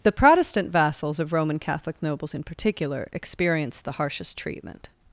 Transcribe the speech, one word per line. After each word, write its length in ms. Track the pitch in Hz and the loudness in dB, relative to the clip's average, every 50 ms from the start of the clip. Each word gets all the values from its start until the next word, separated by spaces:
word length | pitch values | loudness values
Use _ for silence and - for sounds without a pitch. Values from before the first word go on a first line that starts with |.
| _ | _
The 80 | 214 | 2
Protestant 600 | - - 254 285 320 359 330 - - 214 180 - | 4 8 8 8 8 8 4 2 0 -2 -2 2
vassals 480 | 175 170 151 151 147 - - 151 151 156 | 2 4 4 4 2 -2 -4 -4 -2 -2
of 120 | 160 151 | -2 0
Roman 280 | 170 160 156 156 151 156 | 0 0 2 0 -2 -2
Catholic 360 | - - 147 151 - - 156 _ | -2 -4 -4 -4 -4 -8 -6 _
nobles, 320 | - 156 147 143 - 151 - | -4 -4 -2 -4 -6 -8 -8
in 80 | - | -8
particular, 640 | 151 - 165 - - 214 208 - 160 139 139 131 95 - - | -8 -10 -10 -2 -2 -2 0 0 -4 -4 -4 -6 -6 -8 -10
experienced 720 | 139 - - - - 175 175 165 156 151 120 - - - | -10 -8 -8 -2 0 2 2 2 2 0 -4 -6 -8 -10
the 60 | - | -8
harshest 460 | 135 - 151 143 - - - - - | -4 -4 -4 -4 -4 -6 -10 -10 -10
treatment. 500 | - - - - - - - - - - - _ _ _ _ | -8 -8 -8 -8 -8 -12 -16 -16 -18 -20 -20 _ _ _ _